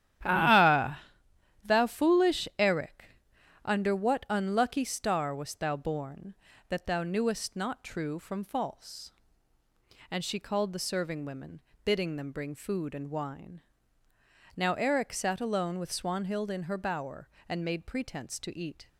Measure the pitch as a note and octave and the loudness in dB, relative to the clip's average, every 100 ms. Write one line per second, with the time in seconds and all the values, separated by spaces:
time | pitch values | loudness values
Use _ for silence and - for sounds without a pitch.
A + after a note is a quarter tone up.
0 | _ _ C#4 C4+ A#3 G#3+ E3+ D3 C3+ D3 | _ _ 0 4 8 10 10 6 2 -6
1 | - _ _ _ _ _ G#3 G#3+ A#3+ - | -16 _ _ _ _ _ 2 4 4 4
2 | D#4 F4 F#4 - - - G3+ E3 - - | 6 8 6 2 -4 2 4 4 -4 -14
3 | - _ _ _ _ - - G3+ G3 G3 | -20 _ _ _ _ -10 -2 0 2 2
4 | G#3+ C4+ - G#3 F#3+ G#3 B3 C#4+ B3+ - | 2 0 0 -2 2 2 2 0 -4 -2
5 | A3 F3 D3 C#3 C#3+ - D#3 D3 D#3+ D3+ | 0 0 0 -4 -8 -4 -4 -2 -2 -4
6 | C3+ C#3+ G3 - - - _ F3+ - F3 | -6 -12 -16 -18 -20 -20 _ -6 -2 -2
7 | E3+ G3 A3+ G#3 - F#3 G#3 - - - | 0 0 0 0 -6 -4 -6 -6 -8 -4
8 | D3+ D#3 - G3 G3 C4 F#3+ - - - | -4 -4 -6 -8 -4 -4 -4 -6 -16 -16
9 | - _ _ _ _ _ _ _ _ - | -18 _ _ _ _ _ _ _ _ -20
10 | - F3+ - G3+ - G#3 G#3 F3+ - F#3 | -6 -6 -4 -6 -2 0 0 -2 -2 -2
11 | E3 D#3 C#3+ C3+ D3+ E3+ _ _ - G3+ | -2 -4 -6 -10 -12 -16 _ _ 0 2
12 | F3 D3+ C#3 D3 C#3+ D3 - G3 D3+ C#3+ | 0 -4 -6 -6 -8 -8 -4 -2 -2 -6
13 | C#3+ D3+ C#3+ C#3+ - F3 _ _ _ _ | -6 -6 -6 -8 -16 -18 _ _ _ _
14 | _ _ _ _ - - F3+ - A#3+ C#4+ | _ _ _ _ -16 -2 0 2 2 2
15 | A3+ - F#3+ F#3+ A#3 G#3 F3 F3+ F3 - | 0 -2 -2 0 0 0 0 -2 -4 -4
16 | F3+ F#3 F#3+ G#3 G#3 F#3 E3 G3 G3 E3 | -2 -2 -2 -2 -2 -4 -4 -4 -2 -4
17 | C3+ - - _ - F3 E3+ E3+ - B3+ | -6 -10 -16 _ -6 -4 -2 -2 -4 -6
18 | B3+ D3+ A#2+ - - - E3 - - | -6 -8 -10 -10 -8 -8 -8 -10 -20